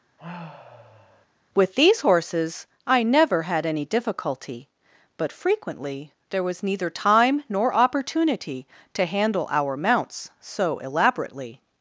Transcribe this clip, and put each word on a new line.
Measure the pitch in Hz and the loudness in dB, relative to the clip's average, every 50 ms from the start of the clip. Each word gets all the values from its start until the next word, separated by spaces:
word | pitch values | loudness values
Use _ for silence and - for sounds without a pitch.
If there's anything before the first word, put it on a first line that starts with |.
| _ _ _ _ 156 170 175 175 165 156 147 - - 120 117 117 - - - - _ _ _ _ _ _ _ _ _ _ _ | _ _ _ _ -16 -16 -14 -14 -14 -16 -16 -18 -20 -20 -20 -20 -20 -20 -20 -20 _ _ _ _ _ _ _ _ _ _ _
With | 196 190 185 - | 2 2 2 2
these | 262 302 359 453 - | 4 4 4 4 4
horses | - 269 185 170 165 - - 165 160 165 165 - - _ _ _ _ | 4 4 4 4 2 -2 -2 -2 -2 -2 -6 -12 -18 _ _ _ _
I | 262 262 247 | 0 2 2
never | 226 226 247 302 320 - - 170 | 2 4 4 4 4 4 2 -2
had | 160 175 180 160 156 | -2 -2 -4 -2 -2
any | 165 156 151 147 | -2 -2 -4 -4
difficulty. | - - 233 233 - 185 - - 160 135 - - - 123 120 135 _ _ _ _ _ _ _ _ _ _ - | -2 -2 -2 -2 -2 -8 -4 -4 -6 -6 -6 -8 -12 -12 -14 -14 _ _ _ _ _ _ _ _ _ _ -6
But | 160 143 | -6 -6
frequently | - - - 359 415 427 - 185 - 78 135 143 139 139 147 147 _ _ _ _ | -6 -4 -2 -2 -2 -2 -2 -12 -10 -8 -8 -8 -8 -10 -12 -16 _ _ _ _
there | - 190 | -4 -2
was | 180 180 180 - | -2 -2 -4 -2
neither | - 196 196 190 185 165 | -2 -4 -2 -2 -4 -6
time | _ - - 208 208 226 240 254 277 294 285 | _ -2 2 4 6 6 6 4 2 -2 -4
nor | _ 202 196 220 247 - | _ -2 0 0 0 2
opportunity | 214 240 247 - 285 269 - - 320 330 320 247 - - 160 135 131 - _ - - - _ _ | 2 2 2 2 -4 -6 -2 -2 0 0 2 0 -2 -6 -10 -10 -10 -12 _ -20 -20 -20 _ _
to | - 185 | -2 -2
handle | 160 180 202 208 220 208 185 147 - | 0 0 0 0 0 0 -2 -2 0
our | - 147 143 139 135 | 0 0 0 0 -4
mounts | 135 160 208 247 202 - - - - - - _ _ | -2 0 2 2 2 0 -6 -12 -16 -16 -16 _ _
so | - - - - 196 165 143 - | -20 -12 -4 -2 0 0 0 -4
elaborately. | - 135 139 156 190 240 254 - 143 - - 139 131 117 127 _ _ _ _ _ | -6 -6 -2 2 2 2 2 0 -8 -8 -8 -12 -12 -12 -14 _ _ _ _ _